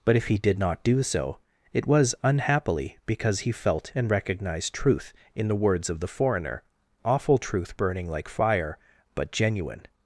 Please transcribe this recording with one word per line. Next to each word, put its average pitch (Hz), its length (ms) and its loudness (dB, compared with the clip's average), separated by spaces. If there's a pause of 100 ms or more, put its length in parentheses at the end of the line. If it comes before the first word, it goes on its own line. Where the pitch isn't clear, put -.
But 117 100 6
if 113 120 2
he 107 100 2
did 98 200 2
not 92 260 0
do 127 200 4
so, 71 340 -2 (360)
it - 140 0
was 143 360 4
unhappily 135 800 0
because 110 360 -2
he 120 100 -2
felt 87 440 -2
and 120 140 -2
recognized 95 640 -2
truth - 400 0 (220)
in 110 120 -2
the 107 80 0
words 98 340 0
of 82 100 -4
the 85 80 -4
foreigner, 87 560 -2 (420)
awful 135 320 2
truth - 400 -6
burning 92 320 -2
like 76 180 -6
fire, 95 500 -2 (380)
but 73 160 -4
genuine. 101 520 -2 (220)